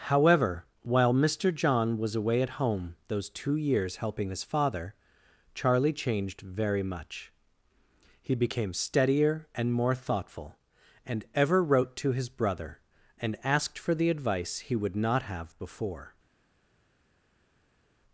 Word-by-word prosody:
However, 140 Hz, -, +5 dB, 0.2 s
while 125 Hz, 0 st, +4 dB
Mister 155 Hz, +8 st, +3 dB
John 120 Hz, -9 st, +2 dB
was 110 Hz, 0 st, -2 dB
away 115 Hz, +3 st, +2 dB
at 130 Hz, -1 st, -3 dB
home 95 Hz, -9 st, -1 dB
those 100 Hz, -2 st, -3 dB
two 140 Hz, +7 st, -3 dB
years 130 Hz, -12 st, 0 dB
helping 105 Hz, -3 st, -4 dB
his 95 Hz, -, -4 dB
father, 130 Hz, -, -2 dB, 0.6 s
Charlie 130 Hz, +4 st, +3 dB
changed 110 Hz, -10 st, -3 dB
very 100 Hz, +1 st, -2 dB
much. 90 Hz, -4 st, -9 dB, 0.9 s
He 130 Hz, -, -1 dB
became 120 Hz, -5 st, -1 dB
steadier 150 Hz, -, +2 dB
and 120 Hz, 0 st, -1 dB
more 120 Hz, +2 st, +2 dB
thoughtful, 125 Hz, -7 st, -5 dB, 0.5 s
and 115 Hz, -4 st, -5 dB
ever 165 Hz, +6 st, +5 dB
wrote 130 Hz, -5 st, +2 dB
to 135 Hz, -2 st, 0 dB
his 125 Hz, -1 st, -3 dB
brother, 110 Hz, -8 st, -3 dB, 0.4 s
and 110 Hz, -2 st, -4 dB
asked 145 Hz, +2 st, +1 dB
for 170 Hz, -, 0 dB
the 165 Hz, +1 st, +3 dB
advice 95 Hz, -, -2 dB
he 125 Hz, -, -3 dB
would 105 Hz, -3 st, -2 dB
not 115 Hz, +5 st, +1 dB
have 85 Hz, -5 st, -10 dB
before. -, -, -8 dB
120 Hz, 130 wpm, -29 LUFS, 100-140 Hz, 0.9 s, However